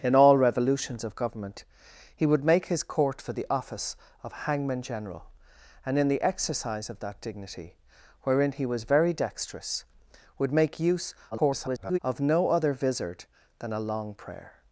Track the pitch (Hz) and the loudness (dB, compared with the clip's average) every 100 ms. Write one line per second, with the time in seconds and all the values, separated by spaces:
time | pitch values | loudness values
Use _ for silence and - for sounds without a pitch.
0 | 127 131 139 139 127 123 123 139 - 117 | 6 8 10 10 6 4 0 0 -2 -6
1 | 113 - 120 110 98 - - - - - | -8 -4 -6 -6 -10 -12 -20 -20 -20 -20
2 | - - 151 147 147 175 - 170 - - | -20 -2 2 2 4 2 2 -4 -2 0
3 | 143 135 - 113 - 135 - 110 - - | 0 -2 -8 -8 -2 -2 -2 -10 -10 -12
4 | - - 117 - - 147 139 127 123 113 | -20 -14 -14 -8 -4 -2 -2 -4 -6 -8
5 | 104 87 - - - - - - 131 139 | -8 -12 -14 -20 -20 -20 -20 -10 -2 2
6 | 143 139 175 190 - 143 120 107 107 110 | 2 2 0 0 -4 -4 -4 -6 -8 -8
7 | 101 104 120 101 98 - 85 - - - | -10 -8 -10 -10 -12 -12 -14 -18 -20 -20
8 | - - - 131 143 135 127 120 113 143 | -20 -8 0 2 2 0 -2 -2 2 4
9 | 170 165 117 - - - - - - - | 4 0 -4 -4 -12 -10 -8 -10 -10 -20
10 | - - - - 135 147 160 - 165 175 | -20 -20 -20 -4 0 2 2 2 0 0
11 | - - - - 147 135 131 123 190 180 | -4 -14 -12 0 0 0 -4 -6 -2 -2
12 | 127 127 143 165 185 165 156 131 131 120 | -2 0 2 2 2 2 0 0 0 0
13 | 92 90 - _ _ _ 113 110 107 110 | -6 -8 -18 _ _ _ -6 -4 -4 -4
14 | 107 104 - 90 90 - _ | -6 -10 -14 -14 -16 -20 _